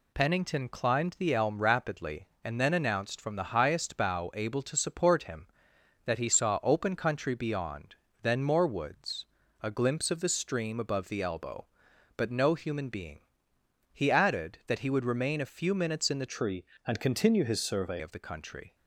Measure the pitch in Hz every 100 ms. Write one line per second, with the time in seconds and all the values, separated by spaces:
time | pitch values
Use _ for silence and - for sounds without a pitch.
0 | _ - 139 180 180 147 127 - 123 131
1 | 175 - 180 117 110 104 107 123 - 101
2 | 78 78 - _ 117 117 147 175 135 98
3 | 101 - 113 104 92 117 135 165 - -
4 | 101 90 87 - 110 135 - 151 - -
5 | 175 165 - 80 80 _ _ _ _ _
6 | - 113 117 - 113 101 113 156 196 185
7 | 165 147 - 123 117 101 82 73 - -
8 | _ _ 117 123 143 156 175 98 73 -
9 | - - - _ _ _ 110 107 127 156
10 | - 170 175 - - 127 110 113 104 101
11 | 95 104 92 82 67 53 - _ _ _
12 | _ - 113 123 139 165 160 147 135 104
13 | 82 73 _ _ _ _ _ _ _ -
14 | 139 135 196 110 80 - - 117 135 135
15 | 120 120 131 151 135 - 170 196 170 160
16 | - 139 131 - 110 92 _ - - 117
17 | 135 120 220 220 120 107 - 101 90 85
18 | 78 - - 80 - 71 - _